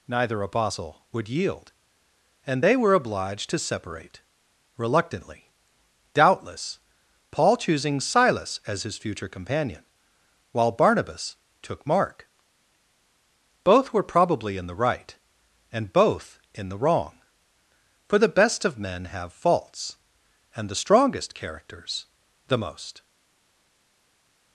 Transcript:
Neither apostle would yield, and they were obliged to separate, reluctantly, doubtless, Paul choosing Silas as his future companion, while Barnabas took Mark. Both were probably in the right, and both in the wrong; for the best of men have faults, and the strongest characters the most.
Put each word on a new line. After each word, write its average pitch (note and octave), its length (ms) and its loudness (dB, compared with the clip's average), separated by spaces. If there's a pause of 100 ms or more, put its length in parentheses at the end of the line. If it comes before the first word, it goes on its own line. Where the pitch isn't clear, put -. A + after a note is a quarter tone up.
Neither A#2+ 340 -2
apostle G2 720 -4
would A2+ 180 -6
yield, C#3+ 440 -4 (720)
and C3 180 -2
they G#3 160 6
were G#3 180 4
obliged G#2 560 -2
to - 80 -2
separate, E2+ 640 -8 (560)
reluctantly, A#2 760 -4 (640)
doubtless, - 680 2 (520)
Paul F#3 260 4
choosing C#3+ 440 -2
Silas F#3+ 640 0
as G#2 160 -6
his G#2+ 140 -8
future G2+ 320 -8
companion, G#2+ 560 -6 (680)
while A#2 200 2
Barnabas D3+ 680 0 (240)
took - 240 -12
Mark. D#3 440 -2 (1400)
Both G#3+ 280 6
were G3+ 120 0
probably C3 520 0
in F2+ 100 -6
the F2+ 80 -10
right, A2+ 420 -2 (540)
and A2 220 -6
both E3 460 2 (160)
in G2 140 -10
the G2 100 -10
wrong; C3+ 400 0 (880)
for G#3 100 0
the G#3 120 4
best G#3 360 2
of C#3+ 140 -2
men F#2 260 -6
have F2 280 -10
faults, - 640 -2 (580)
and G#2 160 -6
the G2+ 100 -6
strongest G#3+ 540 4
characters - 720 -12 (400)
the C3 100 0
most. - 460 -10 (1500)